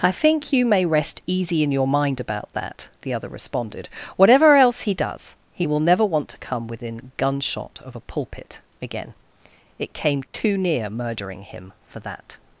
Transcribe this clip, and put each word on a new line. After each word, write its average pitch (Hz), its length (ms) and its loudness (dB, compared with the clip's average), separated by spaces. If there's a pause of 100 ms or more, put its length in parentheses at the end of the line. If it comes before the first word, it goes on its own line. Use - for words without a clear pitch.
"I 185 80 4
think 311 400 2
you 247 140 4
may 196 200 4
rest 156 420 0
easy 180 340 0
in 147 100 2
your 135 160 2
mind 143 320 0
about 107 340 -6
that," - 340 -8 (160)
the 127 100 -4
other 113 160 -6
responded. - 580 -6 (300)
"Whatever 247 380 8
else 254 260 6
he 208 140 0
does, - 420 -4 (160)
he 165 140 -2
will 151 120 2
never 175 240 4
want 170 260 0
to - 100 -12
come 117 260 -4
within 113 520 -10
gunshot 135 680 -2
of 120 100 -14
a 117 60 -8
pulpit - 600 -8 (200)
again. 113 320 -8 (640)
It - 160 -6
came 143 300 0
too - 340 -2
near 151 320 0
murdering 104 540 -6
him 95 300 -14 (120)
for - 140 -14
that." - 380 -12 (240)